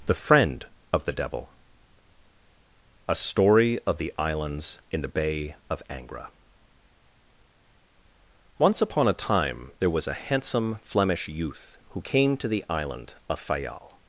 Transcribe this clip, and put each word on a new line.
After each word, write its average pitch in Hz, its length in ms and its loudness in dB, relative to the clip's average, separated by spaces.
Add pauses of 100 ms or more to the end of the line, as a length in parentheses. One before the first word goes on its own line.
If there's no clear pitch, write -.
THE 95 80 4
FRIEND 95 500 4 (260)
OF - 140 0
THE 82 60 -2
DEVIL 65 400 -6 (1600)
A 98 60 0
Story 110 720 4
of 82 140 0
the 80 180 -4
Islands 76 720 -4
in 80 120 -2
the 73 60 -4
Bay 78 500 -2 (140)
of - 200 -4
Angra 64 380 -12 (2250)
Once 185 220 4
upon 143 300 4
a 95 100 0
time 65 600 -2
there 90 100 2
was 80 180 0
a 69 60 -4
handsome 113 720 -2
Flemish 95 440 0
youth 80 500 -8 (120)
who 92 100 -8
came 135 380 2
to 120 100 -4
the 107 220 0
island 69 460 -6 (120)
of 78 140 -4
Fayal. 69 480 -6 (180)